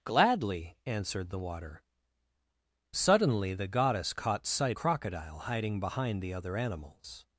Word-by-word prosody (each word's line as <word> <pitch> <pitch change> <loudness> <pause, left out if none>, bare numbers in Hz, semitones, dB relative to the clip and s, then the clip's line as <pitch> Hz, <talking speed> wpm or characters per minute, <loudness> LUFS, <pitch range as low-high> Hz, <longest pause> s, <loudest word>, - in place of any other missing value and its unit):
"Gladly," 95 - +3
answered 100 -5 -3
the 95 - -6
water. 85 -3 -9 1.1
Suddenly 130 - +5
the 100 +1 -4
goddess 125 +3 +2
caught - - -2
sight - - +2
crocodile 90 - -2
hiding 110 0 -3
behind 100 +1 -2
the 90 0 -6
other 90 +1 -6
animals. 85 -12 -7
95 Hz, 120 wpm, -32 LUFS, 90-120 Hz, 1.1 s, Suddenly